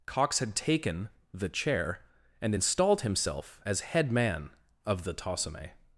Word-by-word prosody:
Cox 135 +2 +2
had 110 -6 -4
taken" 115 - 0 0.2
the 95 +2 -4
chair," 85 - -1 0.4
and 105 -2 +1
installed 180 - +5
himself 100 -6 -2
as 100 -2 0
head 160 -8 +1
man 95 - +1 0.3
of 100 -5 -1
the - - -4
tosome. - - -4
105 Hz, 140 wpm, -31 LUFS, 95-135 Hz, 0.4 s, installed